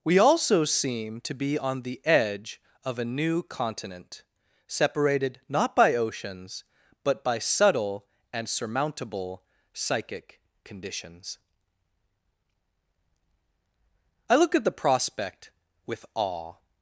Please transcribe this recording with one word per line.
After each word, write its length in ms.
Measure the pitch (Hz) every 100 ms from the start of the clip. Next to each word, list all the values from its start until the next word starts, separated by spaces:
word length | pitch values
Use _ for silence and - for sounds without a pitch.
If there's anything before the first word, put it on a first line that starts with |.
We 140 | 156 180
also 480 | 233 330 - 190
seem 560 | 156 - 139 120 110 113
to 140 | -
be 220 | 131 139 147
on 260 | 131 131
the 180 | 123 123
edge 560 | 156 156 107 101 107 - _ _
of 140 | 131 120
a 80 |
new 380 | 117 131 160 165
continent, 800 | 165 - 117 107 104 90 - - _ _ _ _ _
separated 760 | - 147 151 147 139 135 117 _
not 280 | 143 226
by 180 | - 202
oceans 680 | 120 113 - 104 92 92 - _ _ _ _
but 200 | 143 139
by 160 | - -
subtle 680 | - - 202 143 101 101 _ _ _
and 140 | 117 113
surmountable 960 | - 113 123 151 - 117 98 92 92 _ _ _
psychic 680 | - - 127 - 95 - _ _ _
conditions. 760 | - 101 95 - 85 87 - - _ _ _ _ _ _ _ _ _ _ _ _ _ _ _ _ _ _ _ _ _ _ _ _ _ _ _ _ _
I 60 | 254
look 180 | 339
at 100 | 320
the 80 | 214
prospect 800 | - 147 131 - - 95 _ - _ _ _ -
with 180 | 120 -
awe. 400 | 113 98 87 82 85 _ _